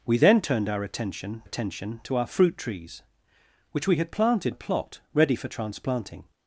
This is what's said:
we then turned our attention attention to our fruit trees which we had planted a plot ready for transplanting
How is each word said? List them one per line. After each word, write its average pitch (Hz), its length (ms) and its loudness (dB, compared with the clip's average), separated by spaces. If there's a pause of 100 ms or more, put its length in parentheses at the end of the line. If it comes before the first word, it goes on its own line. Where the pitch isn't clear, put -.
we 117 120 2
then 185 240 8
turned 110 260 -2
our 104 160 -2
attention 104 600 -6
attention 107 600 -8
to 131 140 -4
our 120 100 0
fruit - 300 2
trees 87 460 -10 (720)
which 147 140 -2
we 185 100 4
had 165 140 -2
planted 220 440 2
a 110 60 -2
plot - 460 -4 (140)
ready 147 220 4
for 123 120 -10
transplanting 110 760 -6 (220)